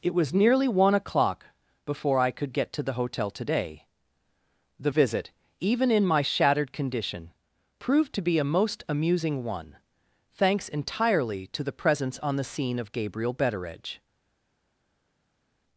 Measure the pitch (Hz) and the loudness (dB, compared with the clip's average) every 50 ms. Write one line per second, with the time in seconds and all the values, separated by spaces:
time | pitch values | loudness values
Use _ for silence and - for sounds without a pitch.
0 | - 175 165 175 160 123 156 190 202 226 254 262 269 262 208 180 190 196 202 202 | -2 0 0 2 0 2 2 4 4 6 4 4 2 2 4 4 4 4 4 2
1 | 202 - - 151 123 101 90 _ - - _ _ _ _ _ _ _ - 147 - | 0 0 2 2 2 2 0 _ -12 -20 _ _ _ _ _ _ _ -8 -8 -2
2 | - 147 135 131 127 127 123 - 147 135 123 143 127 - - - 131 131 120 123 | 0 0 2 2 2 0 0 -4 -6 -4 -2 -4 -4 -2 -4 -6 -6 -4 -2 -2
3 | 123 123 - - 110 101 - - 120 113 160 127 92 80 80 80 _ _ _ _ | -4 -4 -2 -4 -4 -4 -4 -6 -4 -2 -2 -2 -2 -4 -10 -16 _ _ _ _
4 | _ _ _ _ _ _ _ _ _ _ _ _ _ _ _ _ 127 147 135 156 | _ _ _ _ _ _ _ _ _ _ _ _ _ _ _ _ -4 0 4 4
5 | 139 110 117 101 - - _ _ _ _ _ _ 160 196 240 226 262 254 226 208 | 4 4 2 -4 -6 -6 _ _ _ _ _ _ -2 0 2 2 2 4 4 4
6 | 202 180 165 147 143 - - - 165 143 143 147 147 131 - - 143 131 123 120 | 4 4 2 2 0 0 2 4 4 4 4 2 0 -4 -4 -4 -4 -2 -2 -4
7 | 104 - - 87 85 87 _ _ _ _ _ _ _ _ _ _ - - 269 302 | -4 -6 -8 -10 -12 -14 _ _ _ _ _ _ _ _ _ _ -2 2 2 2
8 | 311 - - - 165 170 170 156 143 143 151 185 214 214 - _ - - 147 147 | 2 0 -4 -2 0 2 2 2 2 2 2 2 2 0 -2 _ -6 -4 -2 0
9 | 156 165 180 175 160 160 147 131 120 117 101 85 80 78 73 - _ _ _ _ | 2 2 2 2 0 -2 -2 -2 -4 -4 -6 -6 -8 -12 -20 -20 _ _ _ _
10 | _ _ _ _ _ _ _ - 196 185 196 196 - - - 151 135 - - - | _ _ _ _ _ _ _ 0 2 2 2 0 -4 -4 -6 -6 -6 -6 -4 -2
11 | 226 233 208 165 127 113 104 95 95 - - - 139 135 - - - 165 151 - | 0 2 2 2 0 0 -4 -6 -8 -10 -10 -6 -6 -6 -8 0 0 0 2 2
12 | 139 127 127 - - 147 139 139 135 - - - 139 123 123 120 117 - - 120 | -2 -6 -6 -4 -4 -2 -2 -2 -4 -6 -6 -6 -4 -2 -4 -4 -6 -6 -6 -6
13 | 107 104 - 110 113 120 127 - 143 123 110 95 90 85 85 - - - - - | -6 -4 -4 -4 -4 -4 -2 0 -2 0 0 -4 -8 -8 -12 -12 -14 -16 -16 -16
14 | _ _ _ _ _ _ _ _ _ _ _ _ _ _ _ _ _ _ _ _ | _ _ _ _ _ _ _ _ _ _ _ _ _ _ _ _ _ _ _ _
15 | _ _ _ _ _ _ _ _ _ _ _ _ _ _ _ | _ _ _ _ _ _ _ _ _ _ _ _ _ _ _